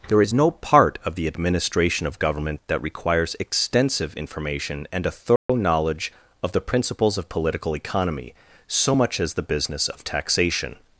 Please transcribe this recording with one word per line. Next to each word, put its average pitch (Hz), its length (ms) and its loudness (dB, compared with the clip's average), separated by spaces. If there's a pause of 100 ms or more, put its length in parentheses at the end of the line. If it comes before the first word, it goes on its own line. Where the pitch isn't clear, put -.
There 107 140 6
is 104 140 4
no 147 200 4
part - 520 4
of 87 120 -4
the 85 100 -2
administration 85 800 0
of - 140 -6
government 76 480 -2
that 69 140 -2
requires 85 580 0
extensive - 760 0
information 73 760 -6
and 90 140 -2
a 80 60 0
thorough - 440 0
knowledge 80 560 0 (320)
of 90 80 -4
the 98 100 0
principles 113 560 0
of 87 100 -8
political 80 480 -2
economy, 78 580 -4 (340)
so - 260 0
much 131 280 2
as 82 140 -2
the 87 80 -2
business 76 460 -2
of - 160 -12
taxation. - 720 -2 (240)